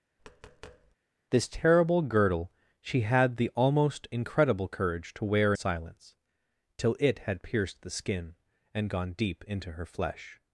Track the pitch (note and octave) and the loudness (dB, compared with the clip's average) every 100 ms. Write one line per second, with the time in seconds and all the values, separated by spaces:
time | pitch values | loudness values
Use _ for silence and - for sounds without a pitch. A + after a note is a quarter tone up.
0 | _ _ - _ - _ - - _ _ | _ _ -20 _ -20 _ -20 -20 _ _
1 | _ _ _ B2 - - E3 E3+ E3+ F3 | _ _ _ 0 0 -2 4 4 4 2
2 | C#3+ G#2+ G2 E2+ E2+ _ _ _ - C3+ | 2 4 4 2 -4 _ _ _ -4 -2
3 | G#2+ B2+ B2+ A#2+ A#2+ - C3 D3 D3 - | 2 4 2 2 -2 2 2 4 2 -2
4 | - A#2+ A#2+ - C#3+ G2 F#2 - F#2 E2+ | -8 -6 -2 2 2 2 -4 -2 -2 -2
5 | - - G#2 G#2 G#2 G2+ G2 E2+ E2 - | -10 -6 0 2 4 2 0 -4 -6 -16
6 | - _ _ _ _ _ _ - A#2 A#2+ | -20 _ _ _ _ _ _ -2 0 2
7 | C#3+ - - F#2 - A2+ F#2 - F2+ - | 0 0 -4 -6 -2 -2 -2 -6 -12 -8
8 | - F#2 E2 - _ _ _ G#2+ G#2 F#2 | -4 -4 -6 -16 _ _ _ -4 -2 -2
9 | F2+ F2+ G#2+ E2 - G2+ F2 D#2+ F2+ - | -4 -2 -2 -2 -6 -6 -6 -10 -10 -4
10 | E2 - - - _ | -4 -4 -18 -20 _